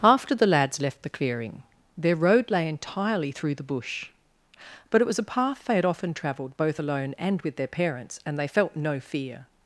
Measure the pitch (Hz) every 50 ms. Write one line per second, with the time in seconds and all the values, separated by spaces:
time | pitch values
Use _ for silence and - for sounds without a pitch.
0 | 214 214 262 262 - - 285 226 226 196 170 147 139 135 - - 139 135 - _
1 | - - - - 143 127 120 117 113 107 - - - _ _ _ _ _ _ -
2 | 160 170 175 160 165 175 214 247 247 - 208 175 165 160 156 147 - - - 196
3 | 196 214 226 185 151 139 135 - - 151 143 - 139 135 143 123 - - - -
4 | - - _ _ _ _ _ _ _ _ - _ - - - - _ _ - 226
5 | 240 - 208 - 214 - - 254 254 269 277 - - - 233 185 175 185 170 -
6 | - 175 156 - - 147 135 - 135 131 135 - 156 156 147 - 151 147 143 139
7 | 135 139 139 - - 190 196 175 - 160 135 - 135 127 - 165 175 170 131 127
8 | 117 - - - - 160 147 147 147 139 - 208 196 - - 156 147 156 147 135
9 | - - - 147 135 127 117 131 131 _ _ _ _